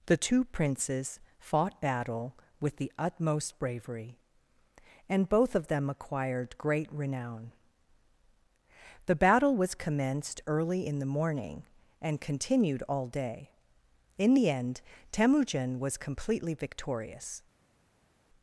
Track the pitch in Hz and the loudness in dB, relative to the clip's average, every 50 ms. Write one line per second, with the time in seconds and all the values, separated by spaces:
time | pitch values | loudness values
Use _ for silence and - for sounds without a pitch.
0 | _ - 254 247 - - 247 254 254 - - - 165 143 - - - - 135 131 | _ 2 2 2 2 0 0 0 0 -2 -2 -2 0 0 0 -2 -4 -4 -4 -6
1 | 139 - - - - _ _ _ - - - 151 165 202 - _ - 139 127 120 | -6 -8 -12 -14 -20 _ _ _ -8 -2 0 0 0 0 -4 _ -4 -2 -2 -2
2 | 120 - 117 113 117 127 - - _ _ _ _ 147 151 - - 135 - _ - | -4 -4 -6 -6 -6 -10 -12 -18 _ _ _ _ -4 -4 -2 -4 -8 -8 _ -4
3 | 156 175 - - 165 156 151 151 151 - - _ 147 127 123 120 - - 120 113 | -6 -6 -2 -2 0 0 0 0 -2 -6 -8 _ -6 -6 -6 -8 -10 -10 -10 -10
4 | 110 120 120 _ _ _ _ _ _ _ _ _ _ _ _ - - - - - | -10 -12 -16 _ _ _ _ _ _ _ _ _ _ _ _ -20 -20 -20 -20 -20
5 | _ - 190 190 190 - 208 214 254 247 - 190 151 - 156 143 139 139 139 _ | _ 0 2 2 4 4 4 4 4 4 2 -2 0 2 0 0 0 -2 -4 _
6 | - - 147 135 131 131 127 123 123 120 - - - 151 151 151 156 - 147 147 | -8 -6 -4 -2 -2 -2 -2 -2 -4 -6 -10 -4 -2 0 0 0 -2 -4 -6 -4
7 | 143 139 135 127 120 120 117 110 113 117 - _ _ _ _ _ _ _ _ _ | -4 -4 -4 -4 -6 -8 -10 -10 -12 -16 -18 _ _ _ _ _ _ _ _ _
8 | _ _ _ _ _ _ _ _ _ _ _ _ _ _ - - - - - - | _ _ _ _ _ _ _ _ _ _ _ _ _ _ -20 -20 -20 -20 -20 -10
9 | - - 180 151 190 185 214 254 277 285 269 202 185 180 - - - 165 147 143 | 0 0 4 6 8 8 8 8 6 4 4 4 2 0 -2 -6 -4 -2 0 0
10 | 135 131 135 147 147 - - - - - 151 156 165 165 180 185 - 151 147 143 | 0 0 0 -2 -4 -6 -12 -10 -4 -2 0 0 0 0 -2 -2 -2 -2 -2 -2
11 | 135 135 139 147 160 165 151 139 104 80 73 71 - _ _ - _ _ _ _ | -2 -2 0 0 0 0 -2 -2 -4 -6 -10 -12 -16 _ _ -20 _ _ _ _
12 | - 160 151 143 - - 143 135 - - 262 262 220 156 135 127 - - 143 139 | -4 -4 -4 -4 -2 -4 -4 -4 0 2 4 4 4 4 0 -2 -2 -4 -2 -2
13 | 131 120 - 143 131 117 98 90 143 _ _ _ _ _ _ _ _ _ _ _ | -4 -4 -4 -4 -4 -4 -8 -10 -16 _ _ _ _ _ _ _ _ _ _ _
14 | _ _ _ - 196 226 262 277 240 165 139 127 120 123 123 - - - - - | _ _ _ 2 4 6 6 6 6 4 2 2 -2 -4 -4 -6 -12 -20 -20 -20
15 | - - - 208 220 247 277 302 254 - - 139 131 127 127 123 131 139 - - | -16 -6 0 4 6 6 6 4 4 2 0 -2 -2 -2 -2 -2 -2 -4 -4 -6
16 | - 151 135 - - - 226 - - 170 160 - 147 - - - - 151 131 113 | -6 -8 -6 -6 -2 -2 -2 -2 -2 -4 -4 -4 -6 -8 -8 -8 -6 -4 -4 -4
17 | 110 - - - - - - - _ _ _ _ _ _ _ _ _ _ _ _ | -6 -8 -12 -14 -14 -14 -14 -14 _ _ _ _ _ _ _ _ _ _ _ _
18 | _ _ _ _ _ _ _ _ | _ _ _ _ _ _ _ _